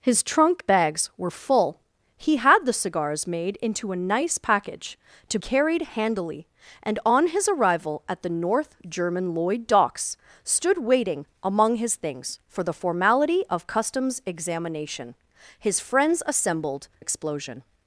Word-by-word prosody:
His 245 -4 +4
trunk 320 +2 +3
bags 170 -6 +3
were 180 - -4
full; 265 +10 +1 0.4
he 310 -1 +1
had 280 - +8
the 245 - +1
cigars 165 -9 -2
made 175 +3 -4
into 220 -3 -4
a 185 - -4
nice 215 - 0
package, 210 -3 -2 0.3
to 220 - -1
carried 300 +9 +1
handily, 205 - -4 0.4
and 215 0 -3
on 255 +10 +5
his 400 +4 +1
arrival 170 - +1
at 185 - -6
the 180 - -4
North 175 - -1
German 175 +1 -3
Lloyd 190 +8 -2
docks - - +3 0.3
stood 360 +1 +2
waiting 230 - +1 0.2
among 215 +5 +3
his 230 -1 0
things 140 -6 -8
for 185 - -5
the 175 - -2
formality 220 - +2
of 175 0 -4
Customs 255 +4 -2
examination, 165 -7 -6 0.4
his 205 -4 +1
friends 290 +7 +2
assembled 155 - -1
explosion. 145 -4 -6
200 Hz, 140 wpm, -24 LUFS, 170-255 Hz, 0.4 s, had